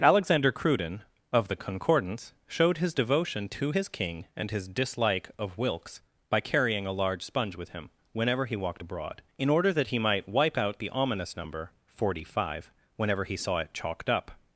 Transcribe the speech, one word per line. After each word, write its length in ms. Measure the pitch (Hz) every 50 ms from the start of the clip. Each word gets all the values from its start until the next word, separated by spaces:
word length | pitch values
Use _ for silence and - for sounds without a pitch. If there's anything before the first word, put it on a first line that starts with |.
| -
Alexander 480 | 147 180 208 190 - 170 151 135 135
Cruden, 520 | 123 - - 160 143 - 87 80 90 107 - _ _ _ _ _
of 160 | - 120 107
the 80 | 95 -
"Concordance," 760 | - - - - - - - 160 143 95 90 104 113 - - _ _ _
showed 320 | _ - - 165 175 175 160
his 160 | 175 175 -
devotion 520 | - 120 113 139 156 170 - - 107 101 98
to 220 | - - 139 147
his 200 | 147 190 190 -
King 380 | - - 101 85 85 82 85 _ _
and 120 | - - 101
his 200 | 107 104 92 95
dislike 600 | 92 127 131 - - 120 117 107 95 92 - - - -
of 180 | 107 95 90 95
Wilkes 440 | 123 123 85 82 _ - - - _ _ _ _ _ _
by 100 | - 107
carrying 480 | - - - 147 127 117 107 101 98
a 60 | 95
large 320 | 95 95 95 95 95 92 -
sponge 320 | - _ 135 117 101 87
with 140 | 87 87 -
him 200 | - 85 76 - _ _ _ _
whenever 320 | _ 113 113 123 123 131 135
he 100 | 110 120
walked 280 | 101 95 90 85 -
abroad 420 | 90 85 95 85 76 80 - - - _ _ -
in 100 | 135 139
order 240 | 151 170 175 196
that 140 | 180 156 135
he 100 | - 127
might 320 | 117 110 107 101 98 - -
wipe 300 | 101 127 151 160 - 131
out 180 | 107 101 104
the 140 | _ - 90
ominous 440 | - 131 135 131 113 95 87 - -
number, 360 | - 85 78 - 78 80 - _ _ _
forty 360 | _ _ - 117 98 90 82
five, 480 | 78 - - 110 98 80 76 80 - - _ _ _ _ _
whenever 280 | - 110 104 101 92 95
he 120 | - 98
saw 200 | - - 104 92
it 160 | 82 80 -
chalked 380 | - - - 82 82 - - -
up. 220 | 120 92 - - - - _ _ _